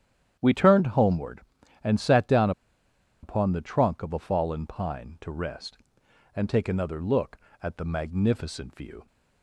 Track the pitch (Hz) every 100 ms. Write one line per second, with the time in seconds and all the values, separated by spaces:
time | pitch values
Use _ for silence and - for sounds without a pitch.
0 | _ _ _ _ 123 123 190 196 151 117
1 | 104 85 64 60 _ _ _ _ 107 107
2 | - 127 - 127 107 92 _ _ _ _
3 | _ _ - 107 98 87 - - 117 82
4 | 82 82 - 90 82 80 80 - 90 67
5 | 62 82 - 78 85 - - _ _ _
6 | _ _ _ - 104 117 104 92 87 78
7 | 90 131 - - _ _ - - 85 80
8 | 80 90 107 117 80 - 69 - 65 -
9 | - _ _ _